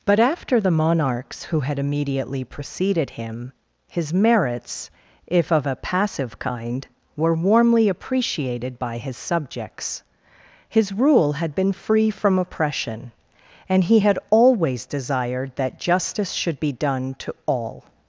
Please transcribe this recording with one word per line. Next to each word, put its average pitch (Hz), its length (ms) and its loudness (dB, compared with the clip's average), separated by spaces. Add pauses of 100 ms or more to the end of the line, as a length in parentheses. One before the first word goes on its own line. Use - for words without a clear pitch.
But 202 140 4
after 254 400 2
the 190 120 2
monarchs 156 720 0
who 160 140 -2
had 135 180 -2
immediately 135 680 -2
preceded 170 680 -4
him, 117 400 -8 (360)
his 156 260 -4
merits, 180 760 0 (380)
if 175 240 2
of 147 160 2
a 135 80 -2
passive 180 640 -4
kind, 123 480 -4 (280)
were 165 200 0
warmly 226 520 4
appreciated 131 920 -4
by 120 180 -4
his 147 200 -8
subjects. - 840 -6 (680)
His 208 260 0
rule 202 400 4
had 151 200 -4
been 190 180 0
free 220 380 0
from 196 300 2
oppression, 135 720 -4 (580)
and 185 140 4
he 220 160 6
had 202 200 4 (120)
always 214 560 4
desired 127 720 -4
that 131 240 -2
justice 180 520 -2
should - 280 -4
be 151 120 0
done 131 460 -2
to - 160 -8 (120)
all. 127 460 -4 (160)